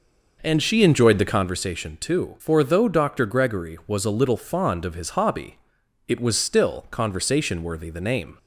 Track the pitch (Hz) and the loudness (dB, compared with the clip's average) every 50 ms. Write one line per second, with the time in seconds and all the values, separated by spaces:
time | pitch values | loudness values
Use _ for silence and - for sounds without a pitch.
0 | _ _ _ _ _ _ _ _ - 160 160 156 - - 220 233 214 170 139 - | _ _ _ _ _ _ _ _ -2 0 0 2 2 2 4 6 6 6 6 8
1 | 120 113 104 95 101 - - 104 95 90 92 - - 95 85 - - 80 78 - | 8 8 8 6 2 0 2 0 0 0 -4 -6 -6 -6 -6 -8 -10 -12 -12 -12
2 | - - 170 180 107 - - - - - 160 156 143 123 165 190 240 226 165 165 | -6 -4 -2 -2 -2 -6 -10 -12 -2 2 2 2 4 4 4 2 2 2 2 0
3 | 147 135 - - 120 101 107 127 131 127 110 92 85 82 82 - - - 104 101 | 0 0 0 -2 -2 0 2 0 0 0 -2 -6 -8 -8 -12 -16 -6 -4 -4 -2
4 | 95 110 101 110 139 127 113 - - - - 175 190 139 92 85 82 90 80 87 | -2 -2 0 0 2 0 0 -2 -4 -6 -4 -2 -2 -2 -2 -2 -6 -8 -8 -8
5 | 85 - - 185 208 208 - - 65 - - _ _ _ _ _ _ _ _ _ | -12 -6 -4 -2 -2 -2 -2 -4 -12 -12 -18 _ _ _ _ _ _ _ _ _
6 | _ - 120 - 120 117 104 - - - - 220 185 90 62 64 - - - - | _ -4 -4 -2 0 -2 0 0 -4 0 2 2 2 2 -2 -6 -12 -10 -6 -4
7 | 113 107 92 92 - - 131 151 151 - 98 85 82 85 82 80 85 82 80 85 | -4 -2 -2 -4 -2 0 -2 -2 -2 -4 -6 -6 -6 -8 -8 -8 -10 -12 -10 -6
8 | 90 107 131 113 80 - - _ _ | -4 -4 -4 -4 -6 -10 -18 _ _